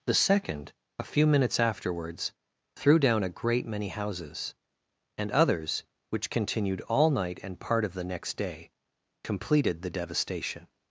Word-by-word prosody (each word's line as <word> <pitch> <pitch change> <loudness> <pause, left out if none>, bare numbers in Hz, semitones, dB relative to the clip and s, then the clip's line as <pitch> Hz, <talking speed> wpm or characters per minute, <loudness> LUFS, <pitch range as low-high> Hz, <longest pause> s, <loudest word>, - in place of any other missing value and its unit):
The - - +3
second, 195 - +3 0.2
a - - -4
few 150 +1 +3
minutes 140 -6 +4
afterwards, 90 -7 -1 0.4
threw 150 +3 +6
down 115 -9 +4
a 95 - -1
great 120 +7 -1
many 105 -2 -4
houses, 95 -8 -5 0.6
and - - -3
others, 80 -1 +3 0.3
which - - -3
continued 95 -4 -1
all 150 +7 +4
night 90 -9 -1
and 90 -1 -8
part 115 -1 +1
of 95 - -6
the 90 -1 -5
next 90 -1 -5
day, - - -6 0.5
completed 105 - +1
the 90 -1 -5
devastation. - - -3
105 Hz, 150 wpm, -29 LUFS, 90-125 Hz, 0.6 s, threw